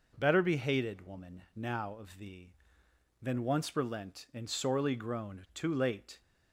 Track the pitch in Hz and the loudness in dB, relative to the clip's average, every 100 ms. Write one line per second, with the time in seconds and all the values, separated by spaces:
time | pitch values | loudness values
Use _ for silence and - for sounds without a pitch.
0 | _ - 139 175 180 151 127 135 117 95 | _ 2 6 6 6 2 2 2 0 -6
1 | 92 95 90 90 - 110 117 117 104 107 | -10 -12 -12 -14 -14 -6 -2 -2 -4 -8
2 | 98 92 101 92 90 - - - _ _ | -14 -12 -12 -12 -18 -20 -20 -20 _ _
3 | _ _ 117 123 120 147 151 156 123 110 | _ _ -2 0 2 2 2 0 0 -4
4 | 98 - - 120 113 - 135 131 143 120 | -8 -12 -12 -10 -4 0 2 2 2 0
5 | 110 120 107 95 95 - 165 147 127 101 | -2 -2 -4 -8 -12 -2 0 4 2 0
6 | - - _ _ _ | -8 -20 _ _ _